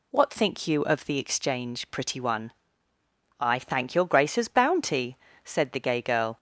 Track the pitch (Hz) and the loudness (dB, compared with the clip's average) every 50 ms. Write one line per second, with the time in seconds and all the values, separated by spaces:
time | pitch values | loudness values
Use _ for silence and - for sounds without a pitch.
0 | _ _ - 294 285 - - - 220 202 - - - 165 156 147 143 - 156 - | _ _ 2 2 2 2 2 0 0 0 0 -4 -2 0 0 0 2 0 0 -2
1 | - - 147 139 - - - - - 156 131 123 123 120 120 - - _ - - | 0 -4 -4 -4 -2 -4 -4 -2 -2 -2 -4 -2 -6 -8 -8 -8 -10 _ -8 -6
2 | 131 - - 135 123 120 113 107 110 117 _ _ _ _ _ _ _ _ _ _ | -6 -6 -6 -4 -2 -2 -2 -2 -6 -10 _ _ _ _ _ _ _ _ _ _
3 | _ _ _ _ _ _ _ _ 131 120 120 127 - - 151 131 123 127 - 170 | _ _ _ _ _ _ _ _ 0 0 0 0 0 -2 -2 -2 -2 0 2 0
4 | 185 170 - 135 147 151 - 240 226 - _ 247 247 294 370 349 - - 156 131 | 2 6 6 4 4 4 0 -2 -4 2 _ 4 4 4 2 0 0 0 -2 -2
5 | 123 120 127 _ _ - - _ _ - - 170 147 131 - 131 - 131 123 120 | -2 -4 -10 _ _ -20 -20 _ _ -6 -2 -2 -2 0 -2 -4 -2 0 -2 0
6 | - - 120 113 113 113 113 _ | 0 0 0 2 0 0 -4 _